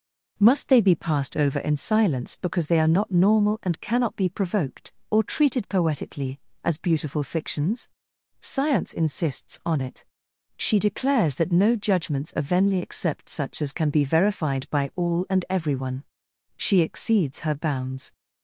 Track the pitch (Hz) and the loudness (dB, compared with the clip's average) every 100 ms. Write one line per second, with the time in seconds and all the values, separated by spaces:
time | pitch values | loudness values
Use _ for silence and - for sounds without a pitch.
0 | _ _ _ _ 202 277 - 254 190 175 | _ _ _ _ 4 4 4 4 4 2
1 | - 147 139 156 143 143 - 147 - 214 | 2 0 0 0 0 0 -2 -2 0 2
2 | 208 131 135 - 175 180 151 165 160 170 | 2 0 -4 -6 -4 -2 0 2 2 2
3 | 214 175 190 214 208 - 185 170 - 247 | 2 2 4 4 2 -2 -4 -6 -2 -2
4 | 247 - 180 - 180 208 135 - - - | -2 -2 -4 -2 -2 0 -2 -6 -20 -20
5 | - 220 214 - 294 254 - 190 165 147 | -2 -2 0 0 0 0 -2 0 0 -2
6 | - 147 135 135 - - 175 156 175 160 | -6 -4 -6 -6 -16 -6 -4 -2 0 0
7 | 143 151 143 165 - - 151 240 - _ | 0 -4 -4 -4 -4 -2 -2 -4 -8 _
8 | _ _ _ _ - - 302 226 165 175 | _ _ _ _ -4 -2 2 0 -2 -2
9 | 160 - 156 - - - 175 156 131 - | -2 0 -2 -4 -8 -8 -2 -2 -4 -8
10 | _ _ _ _ _ - - 214 202 - | _ _ _ _ _ -6 0 2 2 0
11 | 262 277 160 - 165 180 208 233 214 185 | 0 2 0 0 2 4 2 0 0 0
12 | - 139 151 - 143 180 196 185 - - | 0 -4 -2 -4 0 2 2 0 -2 -2
13 | 165 - - - 135 - 143 - 151 147 | -2 -4 -6 -4 -4 -4 -6 -2 0 2
14 | 143 160 202 196 151 135 - 147 139 - | 2 2 2 0 -2 -2 -2 -2 -2 -2
15 | 175 170 185 190 - 185 156 135 131 131 | -2 -2 0 -2 0 -2 -2 -2 -4 -6
16 | - _ _ _ _ - - 190 160 - | -10 _ _ _ _ -6 2 2 2 -4
17 | - 220 143 - 156 147 156 135 131 131 | 0 2 0 -2 -4 -2 -2 -2 -4 -6
18 | - _ _ _ | -10 _ _ _